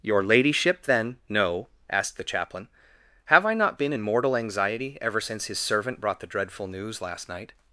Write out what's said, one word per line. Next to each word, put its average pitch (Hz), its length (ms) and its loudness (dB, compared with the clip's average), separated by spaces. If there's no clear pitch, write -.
"Your 104 220 2
ladyship, 135 600 4
then, 120 340 0
know?" 101 400 0
asked - 280 -4
the - 60 -10
chaplain. 92 460 -6
"Have 175 200 6
I 220 80 0
not 220 240 0
been 143 160 0
in 127 100 -2
mortal 120 360 2
anxiety 113 640 -2
ever 110 200 -2
since 110 260 -6
his 104 120 -6
servant 110 420 0
brought 101 200 -2
the 107 60 -10
dreadful 98 400 -6
news 98 340 -8
last 87 280 -8
night?" 90 240 -12